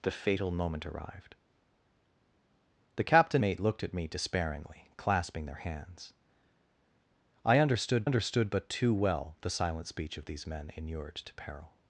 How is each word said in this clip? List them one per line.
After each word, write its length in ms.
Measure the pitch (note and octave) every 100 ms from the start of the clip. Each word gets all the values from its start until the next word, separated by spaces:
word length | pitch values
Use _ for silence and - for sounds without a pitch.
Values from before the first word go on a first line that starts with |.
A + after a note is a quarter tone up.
The 80 | F#2
fatal 380 | - - G2 F#2+
moment 360 | F2 E2+ D#2+
arrived. 500 | D2+ D#2 - F#2 - - _ _ _ _ _ _ _ _ _ _ _ _ _ _ _
The 80 | -
captain 400 | A2 D#3+ E3 C#3
mate 200 | G2+ F2
looked 240 | G#2 -
at 100 | E2
me 140 | F2+ E2
despairingly, 800 | - - F#2 D#2+ D2 - - - -
clasping 500 | - F#2+ E2+ E2 D2
their 160 | C#2
hands. 500 | F2 D#2 F2+ F2 - _ _ _ _ _ _ _ _ _ _ _ _ _
I 160 | A2+ C3
understood 440 | D3+ A#2+ - A#2+
understood 460 | G#2 B2+ - A#2+ G#2+
but 200 | G2 -
too 260 | - A#2+
well 420 | G#2 G2+ D#2 D2 -
the 80 | -
silent 380 | - F2 D#2+ D#2
speech 300 | - D#2 -
of 100 | -
these 200 | D2 -
men 240 | D#2 D2+ -
inured 400 | D#2+ D#2+ D2 -
to 180 | -
peril. 380 | - - C#2+ D#2+ _